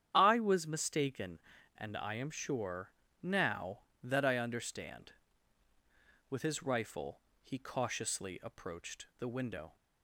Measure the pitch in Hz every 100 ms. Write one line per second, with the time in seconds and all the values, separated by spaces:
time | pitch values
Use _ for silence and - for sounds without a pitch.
0 | _ - 196 233 214 190 160 151 - 160
1 | 139 127 92 82 - - - - 110 104
2 | 104 110 139 - - 131 98 90 - _
3 | _ _ 175 196 139 104 92 107 _ _
4 | 123 135 139 123 120 117 - - 76 62
5 | - - _ _ _ _ _ _ _ _
6 | - _ _ 131 156 147 156 120 107 -
7 | 71 - _ _ - 131 - - 120 -
8 | 113 - 98 90 113 - 92 85 - -
9 | - _ 123 123 127 92 80 _ _ _